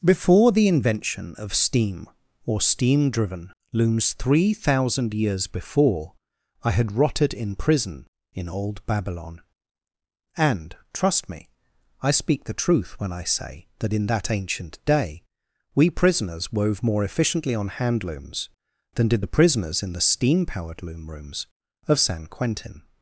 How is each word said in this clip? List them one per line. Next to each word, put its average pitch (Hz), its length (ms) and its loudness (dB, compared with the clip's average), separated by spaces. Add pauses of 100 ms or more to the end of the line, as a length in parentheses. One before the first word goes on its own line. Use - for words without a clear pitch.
Before 190 480 6
the 208 160 4
invention 107 680 0
of 104 160 -8
steam 101 540 0 (400)
or 107 120 -2
steam 139 520 2
driven 92 400 -4 (200)
looms 113 420 2
three 170 420 2
thousand 131 580 0
years 104 320 -2
before, 92 680 0 (500)
I 117 80 0
had 107 220 0
rotted 139 420 0
in 101 200 -6
prison 98 520 0 (260)
in 90 160 -8
old 101 380 -6
Babylon; 87 560 -6 (920)
and, 107 400 0 (160)
trust - 380 0
me, - 200 -12 (520)
I 131 80 2
speak - 360 0
the - 140 -6
truth 151 400 0
when 98 120 -4
I 90 120 -10
say - 440 -6 (100)
that 104 160 -2
in 107 140 0
that 113 240 -2
ancient 92 540 -6
day 110 360 0 (540)
we 160 160 6
prisoners 101 600 -2
wove 107 300 0
more 104 220 2
efficiently 151 500 -2
on 104 140 -2
hand 120 360 -2
looms 73 460 -8 (460)
than 117 120 4
did 107 140 2
the 95 160 -4
prisoners 120 480 4
in 92 120 -6
the 87 140 0
steam 165 380 2
powered 82 380 -8
loom 82 260 -10
rooms 73 380 -12 (400)
of 147 100 4
San 80 300 -2
Quentin. - 560 -6 (180)